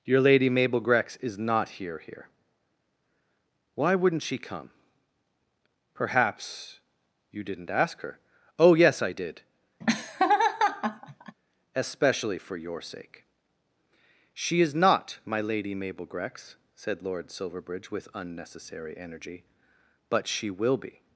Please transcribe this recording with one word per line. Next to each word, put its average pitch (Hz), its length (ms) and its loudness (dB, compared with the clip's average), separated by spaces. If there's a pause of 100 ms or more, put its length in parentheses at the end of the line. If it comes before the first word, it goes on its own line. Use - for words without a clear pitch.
Your 131 160 4
Lady 131 300 6
Mabel 127 300 2
Grex 113 380 2
is 107 200 -6
not 113 400 0
here 85 220 -8
here. - 280 -16 (1500)
Why 156 180 2
wouldn't 175 300 2
she - 160 -6
come?" 76 320 -12 (1200)
"Perhaps - 880 -2 (500)
you 104 140 -10
didn't 90 260 -10
ask 127 320 -2
her." 69 180 -12 (380)
"Oh 170 160 10
yes 160 300 6
I 98 80 -2
did; 87 320 -8 (2250)
especially 120 640 0
for - 180 -10
your 82 240 -8
sake." - 460 -16 (1040)
"She - 280 0
is 160 120 4
not 165 520 4
my 110 160 -2
Lady 107 340 -4
Mabel 95 320 -8
Grex," - 480 -10 (220)
said 95 260 -6
Lord 90 260 -6
Silverbridge 90 640 -8
with 101 240 -8
unnecessary 82 840 -12
energy. 85 460 -14 (680)
"But 110 160 0
she - 240 -6
will 113 260 0
be." - 240 -14 (160)